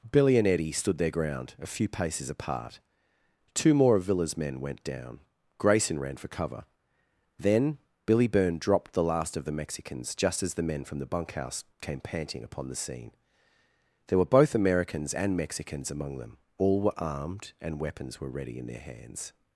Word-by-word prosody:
Billy 135 0 +7
and 110 -3 +6
Eddie 85 -4 +2
stood 75 - +1
their 80 -2 +1
ground, 75 -6 -3
a - - -10
few - - -1
paces - - -3
apart. - - -7 0.7
Two 160 - +7
more 135 -4 +8
of 95 - +2
Villa's 90 -5 0
men 70 -5 -4
went 70 0 -8
down. - - -9 0.4
Grayson 105 -6 +4
ran 70 -1 -6
for - - -11
cover. - - -6 0.7
Then 115 +9 +3 0.3
Billy 115 +2 +6
Byrne 95 -6 +3
dropped 75 - +1
the - - +3
last 80 +1 -1
of 80 - -7
the 75 - -4
Mexicans 70 -4 -6
just - - +1
as - - -2
the 85 - -1
men 75 -4 -3
from 75 - -8
the 70 - -5
bunkhouse 85 +4 -5 0.2
came 70 -3 -7
panting - - -6
upon 65 - -10
the 65 - -9
scene. 60 -1 -6 1.0
There 95 - +3
were 90 - +6
both 135 +3 +7
Americans 90 -7 +2
and 95 +1 0
Mexicans 75 -3 -5
among 70 -1 -7
them. - - -13 0.2
All 95 +1 +4
were 105 0 +1
armed 80 +5 -6
and 80 -2 -6
weapons 70 -4 -7
were 70 - -8
ready 65 -2 -8
in 60 -1 -9
their - - -10
hands. - - -11
80 Hz, 185 wpm, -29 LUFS, 70-100 Hz, 1.0 s, more